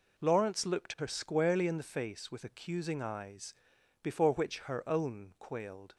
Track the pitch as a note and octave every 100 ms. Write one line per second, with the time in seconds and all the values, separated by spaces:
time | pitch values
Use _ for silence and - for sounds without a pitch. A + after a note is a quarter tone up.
0 | _ _ D#3 F3 G#3+ F#3+ F3+ F3+ - -
1 | D3 - - D#3 E3 F#3 F3 E3 - D3
2 | A#2 G2+ - B2+ - - - F3 E3 D3+
3 | A#2 G#2+ G2+ G2+ - - _ _ _ _
4 | D3+ - D#3 C#3 D#3 - - B2 - D#3+
5 | D3+ G#2+ G2 _ - B2 G#2 F#2+ G2